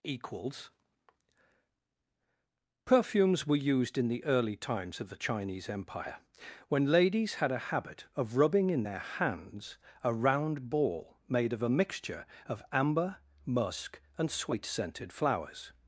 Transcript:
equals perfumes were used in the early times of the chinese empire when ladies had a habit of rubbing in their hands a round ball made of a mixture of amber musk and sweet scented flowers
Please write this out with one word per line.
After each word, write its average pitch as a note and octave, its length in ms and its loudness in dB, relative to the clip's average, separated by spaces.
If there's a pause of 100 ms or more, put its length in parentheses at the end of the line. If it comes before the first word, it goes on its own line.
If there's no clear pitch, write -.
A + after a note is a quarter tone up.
equals B2 680 -8 (2250)
perfumes G3 600 4
were D3 100 4
used C3+ 440 2
in A#2+ 80 2
the A#2 180 -2
early A#2+ 300 2
times F#2+ 440 -6
of G2+ 100 -8
the G2 60 -12
chinese G2 540 -4
empire G2 480 -8 (520)
when C#3+ 180 4
ladies F#3 480 4
had C#3 160 0
a B2 180 -4
habit - 360 -4 (100)
of A2+ 200 -2
rubbing F3 360 6
in C#3 120 0
their G2+ 180 -4
hands - 800 -4 (260)
a B2 100 2
round C3+ 560 2
ball A#2 480 0 (100)
made A#2+ 240 2
of A2+ 100 -4
a A#2 80 2
mixture B2+ 560 -2 (220)
of A2+ 240 -6
amber D3+ 460 0 (280)
musk A#2+ 560 -4 (160)
and D#3+ 140 -2
sweet - 340 -4
scented - 460 -6
flowers - 600 -2 (160)